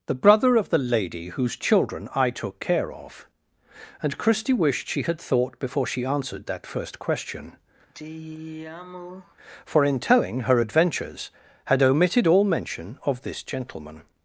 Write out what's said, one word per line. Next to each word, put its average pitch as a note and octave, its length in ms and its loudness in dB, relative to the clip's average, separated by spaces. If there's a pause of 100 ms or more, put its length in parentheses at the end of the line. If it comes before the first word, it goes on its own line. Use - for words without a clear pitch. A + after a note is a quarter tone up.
"The - 80 0
brother G#3+ 400 6
of G#3 140 2
the D#3+ 100 2
lady G2 480 0
whose B2 280 -2
children A2 600 0
I B2+ 160 2
took - 300 -8
care C3+ 300 0
of;" D2 380 -14 (760)
and D3 160 -2
Christie A3+ 360 2
wished D#3+ 340 0
she - 140 -4
had E3 180 -2
thought B2 400 0
before B2+ 260 -2
she B2 200 -4
answered C3 400 -4
that F#2 200 -6
first - 340 -8
question, - 580 -6 (2000)
for D3 180 4
in C#3 160 0
telling A#2 480 2
her B2 120 6
adventures A#2 720 0 (320)
had C3+ 180 4
omitted E3+ 460 4
all F#3+ 160 6
mention A2+ 580 -4
of B2+ 200 -2
this F2 200 -8
gentleman. D#2+ 600 -10 (220)